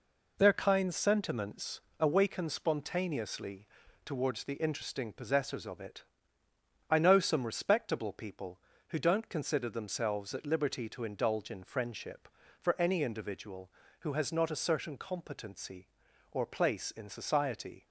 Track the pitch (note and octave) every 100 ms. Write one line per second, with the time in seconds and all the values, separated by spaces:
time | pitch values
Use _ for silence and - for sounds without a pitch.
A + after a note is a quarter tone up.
0 | _ _ _ _ G3+ G3 - G3 F#3+ -
1 | G3+ G#3+ F#3+ B2 G2+ - - - _ _
2 | D#3 F3 G3 - E3 - E3+ D3+ - F3+
3 | F#3 C#3 G#2+ - G#2 G2 G#2 - - _
4 | - C3+ C3 B2+ - C#3 D#3 D3 - -
5 | A#2 - A2 C#3 C3+ A#2 G2+ F2+ G2 -
6 | - _ _ _ _ _ _ _ _ D#3
7 | E3+ G3 - D3+ A#2+ - - A3+ - A#2
8 | G#2+ - A2 - F#2 F2+ _ _ _ D#3
9 | E3 G3+ A3 D#3+ C3 C#3+ A#2 A2 G#2 -
10 | A2+ G#2 G2+ C3 D3 D#3 C#3+ - A2 -
11 | A2+ G#2 A#2 A2 - G2+ F2 C3+ A#2+ A2
12 | F#2 - - _ - _ - - F3 F#3
13 | C3 A2 G2+ G2 A2 F#2+ F#2+ _ - _
14 | D3+ C#3 C#3 E3 E3 D#3 - D#3 - C3+
15 | - F3+ - - G2+ G2 - F#2 - _
16 | _ _ _ C3 A#2+ - E3+ G#2 - -
17 | G#2 - - D3+ C#3+ A2+ F#2 G2 _